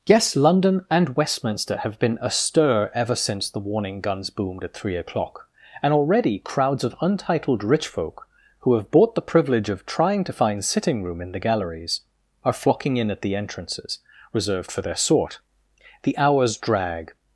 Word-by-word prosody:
Yes, 225 +2 +6
London 185 +6 +5
and 165 -5 +3
Westminster 120 -8 -1
have 110 -1 -6
been 115 -1 +1
astir 125 -3 +3
ever 120 +1 0
since 100 -3 -1
the - - -6
warning 100 -1 -5
guns 95 -1 -4
boomed 95 -3 -6
at - - -9
three 100 -5 -5
o'clock, 85 - -6 0.4
and 145 +1 +4
already 150 - +3
crowds 135 +3 -1
of 120 - -2
untitled 160 - 0
rich 150 +9 +2
folk - - -8 0.3
who 125 - +4
have 110 -4 -1
bought 225 +9 +6
the - - -1
privilege 130 -11 +2
of 100 -2 -5
trying 190 +4 +1
to 175 - -8
find 100 -2 0
sitting 125 - 0
room 90 -1 -7
in 90 +1 -10
the - - -6
galleries 85 -7 -2 0.4
are - - +2
flocking 135 -4 0
in 110 -3 0
at 100 - -8
the 100 -1 -2
entrances 95 -4 -6 0.3
reserved 100 -5 -2
for - - -4
their - - -5
sort. - - +2 0.6
The - - -1
hours 135 -6 +4
drag 90 -8 -2
115 Hz, 175 wpm, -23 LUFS, 100-150 Hz, 0.6 s, Yes